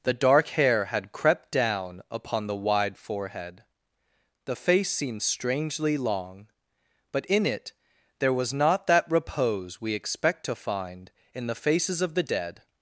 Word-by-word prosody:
The 125 - +2
dark 135 +4 +6
hair 125 -9 +3
had 100 0 -4
crept 155 +8 +2
down 100 -8 -1
upon 115 -1 -4
the 105 - -3
wide 100 -1 0
forehead; 95 -4 -8 0.8
the - - -4
face 180 +1 +3
seemed 130 - -3
strangely 150 +4 0
long, 100 -4 -4 0.6
but 135 - -2
in 205 +2 +3
it - - -3 0.5
there 130 -1 +3
was 125 0 -1
not 160 +7 +3
that 170 -1 +5
repose 120 - -1
we 110 -1 -2
expect 105 - -1
to - - -3
find 90 -1 -7 0.2
in 125 -1 -6
the 115 - -2
faces 165 +7 +1
of 175 -4 -1
the 180 - +2
dead. 85 - -4
125 Hz, 155 wpm, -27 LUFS, 100-155 Hz, 0.8 s, dark